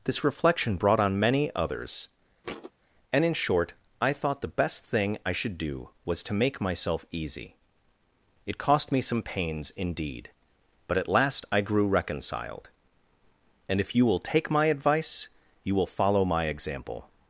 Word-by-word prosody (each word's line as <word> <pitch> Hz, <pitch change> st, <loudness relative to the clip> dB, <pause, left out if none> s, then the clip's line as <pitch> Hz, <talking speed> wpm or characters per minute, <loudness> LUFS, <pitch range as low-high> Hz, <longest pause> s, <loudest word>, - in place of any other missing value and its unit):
This 130 Hz, -, 0 dB
reflection 145 Hz, -, +2 dB
brought 100 Hz, +6 st, +4 dB
on 100 Hz, -1 st, +2 dB
many 135 Hz, +8 st, +3 dB
others; -, -, -4 dB, 1.0 s
and -, -, +4 dB
in 170 Hz, -, +2 dB
short, 85 Hz, -, 0 dB, 0.3 s
I 130 Hz, +3 st, +3 dB
thought 140 Hz, -1 st, -3 dB
the -, -, -9 dB
best -, -, +2 dB
thing 105 Hz, +1 st, 0 dB
I 90 Hz, -, -1 dB
should 95 Hz, +1 st, -2 dB
do 70 Hz, -6 st, -7 dB
was 85 Hz, -1 st, 0 dB
to -, -, -3 dB
make 120 Hz, +6 st, 0 dB
myself 90 Hz, -3 st, -1 dB
easy. 80 Hz, -5 st, -7 dB, 0.9 s
It -, -, -7 dB
cost 145 Hz, +1 st, +3 dB
me 135 Hz, -2 st, +3 dB
some 120 Hz, -2 st, +1 dB
pains 80 Hz, -6 st, -3 dB
indeed, 80 Hz, -9 st, -6 dB, 0.6 s
but -, -, 0 dB
at -, -, 0 dB
last -, -, +4 dB
I 100 Hz, -, +5 dB
grew 105 Hz, 0 st, +1 dB
reconciled; 100 Hz, -, -2 dB, 1.0 s
and 95 Hz, +1 st, 0 dB
if 100 Hz, -, -2 dB
you 125 Hz, +1 st, +6 dB
will 100 Hz, -6 st, +3 dB
take 155 Hz, -, 0 dB
my 150 Hz, 0 st, +4 dB
advice, 150 Hz, +1 st, +2 dB, 0.3 s
you 95 Hz, -, -2 dB
will 95 Hz, -, +3 dB
follow 100 Hz, -1 st, +2 dB
my 85 Hz, -3 st, 0 dB
example." 75 Hz, -4 st, -5 dB
100 Hz, 160 wpm, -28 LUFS, 85-135 Hz, 1.0 s, you